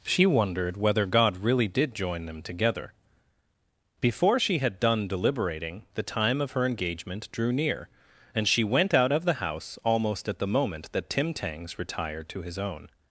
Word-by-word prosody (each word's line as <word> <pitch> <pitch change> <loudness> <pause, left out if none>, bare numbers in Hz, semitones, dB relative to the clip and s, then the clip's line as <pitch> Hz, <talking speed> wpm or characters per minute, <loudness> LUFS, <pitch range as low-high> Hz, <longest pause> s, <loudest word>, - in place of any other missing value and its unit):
She 185 - +5
wondered 95 - +2
whether 105 0 +3
God 105 0 +4
really 115 +4 +2
did 130 +8 0
join 90 -5 -4
them 80 -1 -10
together. 110 +8 -2 1.1
Before 180 - +3
she 210 -7 +3
had 125 -9 -1
done 115 -3 +2
deliberating 90 - -2
the 110 - -3
time 115 +7 +1
of 140 -2 -3
her 125 -2 +1
engagement 90 -3 -4
drew 115 +1 -1
near, 150 +5 -1 0.5
and 110 -1 0
she 115 - +5
went 135 - +3
out 130 +1 +6
of 155 +4 +1
the 175 -2 +3
house 80 -3 -6
almost 110 -3 0
at 100 -5 -4
the 100 - -1
moment 100 - -1
that - - -3
Tim 155 +4 0
Tangs 85 - -7
retired 80 -1 -6
to 95 - -7
his 85 +1 -9
own. 100 -1 -6
105 Hz, 180 wpm, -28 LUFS, 90-125 Hz, 1.1 s, out